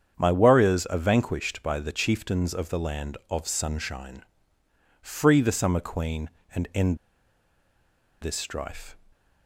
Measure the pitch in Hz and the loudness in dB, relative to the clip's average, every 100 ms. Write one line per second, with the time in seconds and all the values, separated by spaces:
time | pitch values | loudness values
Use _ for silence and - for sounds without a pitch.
0 | _ - 87 90 117 135 101 92 - 87 | _ -2 0 6 8 8 6 2 -2 -2
1 | 85 117 - 73 - - 78 73 76 - | 2 2 2 -6 -6 -8 -6 -4 -6 -4
2 | - 110 - 92 87 87 85 85 82 73 | 0 -2 0 -2 0 -4 -4 -4 -4 -6
3 | 73 71 _ 82 - - 78 78 - 65 | -8 -12 _ -6 -4 -6 -4 -6 -6 -10
4 | 65 64 _ _ _ _ _ _ _ _ | -14 -18 _ _ _ _ _ _ _ _
5 | - - 151 147 117 - 95 87 - - | -16 2 6 6 4 0 0 0 -2 -6
6 | 80 80 78 _ _ - 87 98 92 85 | -4 -6 -8 _ _ -6 -4 0 0 0
7 | _ _ _ _ _ _ _ _ _ _ | _ _ _ _ _ _ _ _ _ _
8 | _ _ 78 - - 73 69 - - - | _ _ -10 -8 -8 -8 -8 -12 -16 -20
9 | _ _ _ _ | _ _ _ _